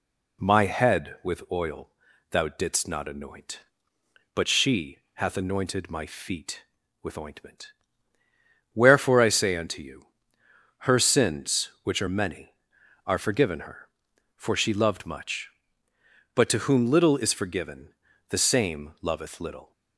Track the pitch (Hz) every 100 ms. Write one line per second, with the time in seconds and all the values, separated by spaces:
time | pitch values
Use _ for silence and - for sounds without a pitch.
0 | _ _ _ _ 95 107 98 - 123 92
1 | 73 - 90 85 - 90 82 69 - _
2 | _ _ _ 90 78 - 85 - - 80
3 | 73 71 71 - - - _ _ _ _
4 | _ _ _ - 90 - 143 110 71 -
5 | _ - 92 101 92 98 92 98 85 82
6 | 76 - - 85 - - _ _ _ _
7 | 85 - 76 - - _ - _ _ _
8 | _ _ _ _ _ _ _ 110 123 139
9 | - 123 113 - 104 85 82 - 69 65
10 | _ _ _ _ _ _ _ _ - 127
11 | - 143 107 73 67 - - _ - 92
12 | 92 98 98 - - _ _ _ _ _
13 | - 92 - 104 127 76 - - - _
14 | _ _ _ _ - 98 - 101 110 98
15 | 87 73 - - - _ _ _ _ _
16 | _ _ _ - 117 113 - 135 117 160
17 | 170 139 107 - 95 92 76 69 71 _
18 | _ _ _ 95 - 131 98 76 73 -
19 | 85 80 78 - 82 67 - _ _